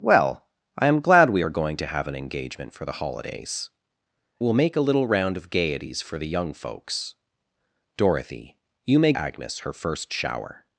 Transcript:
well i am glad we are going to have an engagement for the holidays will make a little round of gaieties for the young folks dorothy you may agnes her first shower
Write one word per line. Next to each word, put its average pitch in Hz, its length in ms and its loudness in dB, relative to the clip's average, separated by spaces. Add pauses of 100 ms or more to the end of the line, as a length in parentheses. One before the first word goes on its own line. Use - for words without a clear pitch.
well 85 460 4 (320)
i 135 80 4
am 147 120 4
glad 165 300 8
we 95 140 2
are 80 80 0
going 78 280 -2
to 78 80 -4
have 73 220 -4
an 69 80 -6
engagement 67 560 -8
for - 140 -12
the 71 140 -8
holidays - 680 -8 (680)
will 120 160 2
make 160 220 2
a 151 40 2
little 135 280 2
round 95 280 2
of 87 140 -12
gaieties 78 500 -2
for - 180 -10
the 78 100 -6
young 85 240 -2
folks - 640 -10 (800)
dorothy 69 600 -2 (280)
you 143 160 4
may 156 120 4
agnes 69 480 -6
her - 140 -8
first - 400 -6
shower 58 500 -8 (140)